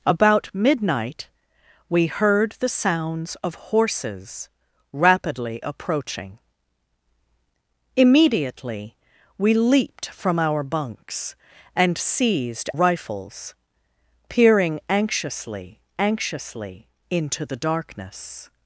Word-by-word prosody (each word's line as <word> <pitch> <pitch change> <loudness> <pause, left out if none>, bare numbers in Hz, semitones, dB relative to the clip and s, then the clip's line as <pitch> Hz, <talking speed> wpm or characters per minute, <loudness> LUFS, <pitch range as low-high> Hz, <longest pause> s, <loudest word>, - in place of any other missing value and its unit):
About 210 +4 +4
midnight 190 - 0 0.6
we 170 -1 +2
heard 210 +5 +2
the 255 - 0
sounds 165 -5 -2
of 175 -2 -7
horses 130 - -2 0.4
rapidly 145 -8 +2
approaching. 130 - -6 1.6
Immediately 135 - +3 0.4
we 210 +3 +3
leaped 240 +4 +2
from 180 -5 -2
our 150 -2 0
bunks 135 -6 -6 0.4
and 180 -2 +3
seized 135 - -1
rifles, 140 - -2 0.7
peering 205 -10 +5
anxiously 120 - -3 0.2
anxiously 125 - -4 0.2
into 155 -5 -3
the 135 - -7
darkness. 155 -10 -7
165 Hz, 80 wpm, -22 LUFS, -, 1.6 s, peering